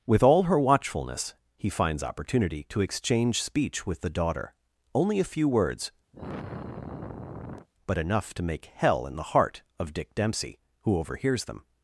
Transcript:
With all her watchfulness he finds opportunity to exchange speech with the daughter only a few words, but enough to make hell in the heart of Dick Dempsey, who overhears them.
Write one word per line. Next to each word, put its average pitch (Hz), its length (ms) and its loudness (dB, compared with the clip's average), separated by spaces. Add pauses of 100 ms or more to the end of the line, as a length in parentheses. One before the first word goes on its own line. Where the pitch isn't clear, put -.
With 110 160 6
all 156 200 8
her 170 160 4
watchfulness 123 760 0 (220)
he 104 120 -2
finds 80 320 2
opportunity 76 680 -2
to - 120 -2
exchange 117 640 0
speech - 440 -2
with 92 140 -4
the 90 80 -4
daughter 82 460 -2 (400)
only 196 260 2
a - 140 -2
few 156 120 2
words, 98 460 2 (1900)
but 95 100 -2
enough 90 380 -2
to - 80 -6
make 82 240 -4
hell 78 400 0
in 71 80 -8
the - 160 -8
heart - 320 2 (160)
of 78 160 -4
Dick 80 220 -8
Dempsey, 107 420 -2 (240)
who 98 160 2
overhears 104 460 -2
them. 53 200 -12 (200)